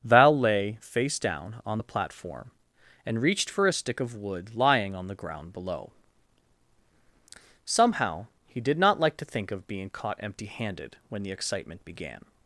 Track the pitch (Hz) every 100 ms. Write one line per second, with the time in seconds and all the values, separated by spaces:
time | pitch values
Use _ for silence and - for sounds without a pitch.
0 | 117 120 143 147 117 101 101 110 - 120
1 | 135 - 104 78 87 113 - 107 - 110
2 | 85 - 90 64 - _ _ _ _ _
3 | - 113 143 202 - - 196 - - 117
4 | 123 113 101 92 101 113 135 131 98 95
5 | 92 98 85 76 82 92 90 80 50 _
6 | _ _ _ _ _ _ _ _ _ _
7 | _ _ _ - - _ - - 233 202
8 | 110 80 113 _ _ 127 117 156 190 202
9 | 160 - - 117 95 98 - 98 98 -
10 | 107 - 104 - 104 - 110 85 69 -
11 | _ 104 98 92 - 98 62 82 - 85
12 | 78 57 - _